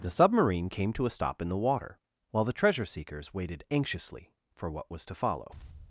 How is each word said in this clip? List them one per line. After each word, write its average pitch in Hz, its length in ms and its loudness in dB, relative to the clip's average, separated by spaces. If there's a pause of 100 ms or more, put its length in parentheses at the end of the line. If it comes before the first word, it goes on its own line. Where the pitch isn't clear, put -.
The 92 80 -4
submarine 143 600 6
came 101 240 0
to 131 120 0
a 120 60 0
stop 69 320 -4
in 85 60 -2
the 92 60 0
water, 120 440 0 (320)
while 107 120 4
the 117 80 2
treasure 156 360 2
seekers 76 480 -10
waited 85 340 -4
anxiously - 640 -2 (220)
for 85 160 -6
what 78 180 -8
was 82 160 -10
to - 80 -10
follow. 87 380 -2 (400)